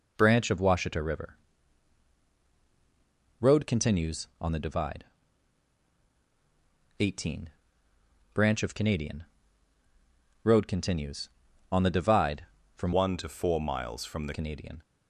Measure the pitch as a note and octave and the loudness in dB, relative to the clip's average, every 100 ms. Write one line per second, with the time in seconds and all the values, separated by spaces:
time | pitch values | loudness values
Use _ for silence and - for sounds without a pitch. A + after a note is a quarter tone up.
0 | _ - G#2+ A#2 - F2+ F#2+ F2+ - E2 | _ 4 6 6 2 2 4 2 0 -4
1 | D2+ D2 - - _ _ _ _ _ _ | -4 -6 -8 -16 _ _ _ _ _ _
2 | _ _ _ _ _ _ _ _ _ _ | _ _ _ _ _ _ _ _ _ _
3 | _ _ _ _ A#2+ D3+ - A#2 A#2 F#2 | _ _ _ _ 4 4 4 0 2 2
4 | D#2+ D#2+ - _ E2 D#2+ D#2+ E2+ D2+ - | 0 -6 -12 _ -4 -4 -4 -4 -4 -8
5 | - _ _ _ _ _ _ _ _ _ | -18 _ _ _ _ _ _ _ _ _
6 | _ _ _ _ _ _ _ _ _ _ | _ _ _ _ _ _ _ _ _ _
7 | G2+ - E2 D2 D#2 _ _ _ _ _ | -4 -2 -8 -8 -12 _ _ _ _ _
8 | _ _ _ - G#2+ G#2+ F#2+ - G#2+ F#2+ | _ _ _ 0 2 2 -4 -2 -2 0
9 | D2 D2 E2+ _ _ _ _ _ _ _ | -4 -12 -16 _ _ _ _ _ _ _
10 | _ _ _ _ A2 A2+ G2 F2+ F#2 F2 | _ _ _ _ 4 4 4 -4 -2 -4
11 | C#2+ C#2+ - _ _ _ _ F#2 F#2 F2 | -6 -10 -14 _ _ _ _ 2 2 2
12 | E2+ G#2+ D2+ D2 - _ _ - F2+ F2 | 4 2 2 -4 -12 _ _ -8 0 2
13 | F#2+ F2+ F2 - F2+ D#2+ D#2 C2 A#1+ A#1 | 2 -2 -8 -4 -2 0 -2 -6 -8 -10
14 | - E2 D2 D2 D#2 D2 D2+ D2+ _ _ | -10 -8 -8 -8 -8 -10 -14 -18 _ _